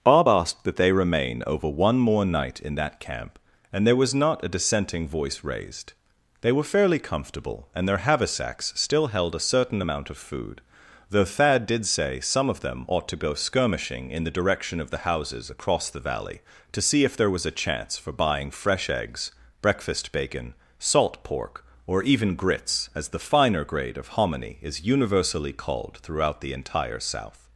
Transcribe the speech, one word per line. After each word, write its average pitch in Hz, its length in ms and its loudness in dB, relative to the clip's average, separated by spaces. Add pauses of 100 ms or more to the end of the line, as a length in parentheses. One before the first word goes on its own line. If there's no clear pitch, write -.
Bob 147 260 8
asked 92 360 4
that - 140 -2
they 92 160 6
remain 76 520 2
over 76 220 -2
one 92 320 2
more 107 260 4
night 78 360 -2
in 73 140 -6
that 76 260 -4
camp, 58 360 -10 (360)
and 98 120 2
there 123 120 6
was 131 180 2
not 147 280 0
a 92 60 -4
dissenting 87 600 -2
voice 71 340 -4
raised. 53 480 -8 (500)
They 120 120 2
were 147 100 2
fairly 185 360 4
comfortable, 64 760 -6
and 90 140 0
their 98 80 4
haversacks 101 800 0
still 151 300 2
held 87 280 0
a 80 60 -4
certain 123 400 0
amount 76 320 -2
of 73 80 -12
food; 55 420 -10 (480)
though 101 160 4
Thad 135 400 4
did 113 220 -2
say 65 340 -2
some 135 300 0
of 87 100 -6
them 62 280 -6
ought 87 200 -2
to 87 80 -6
go 76 160 -2
skirmishing 73 760 -2
in 82 120 -4
the 80 140 -4
direction 90 440 -2
of 73 100 -8
the 80 180 -4
houses 71 400 -4
across - 400 -2
the 73 120 -10
valley, 50 420 -6 (300)
to 101 100 -2
see 147 200 4
if 127 140 2
there 107 140 4
was 87 160 -2
a 76 100 -4
chance 62 400 -4
for - 160 -10
buying 71 380 0
fresh - 400 -2
eggs; 58 400 -6 (320)
breakfast - 500 0
bacon; 65 400 -4 (260)
salt - 440 2
pork; - 420 -8 (220)
or 92 160 2
even 113 320 4
grits, - 600 -2
as 78 140 -6
the - 100 -6
finer 113 460 2
grade 67 320 -4
of 65 120 -12
hominy 71 520 -2
is 78 240 -8
universally 95 680 2
called - 480 -6
throughout 76 400 -2
the 67 100 -6
entire 65 480 -4
South. 53 380 -8 (160)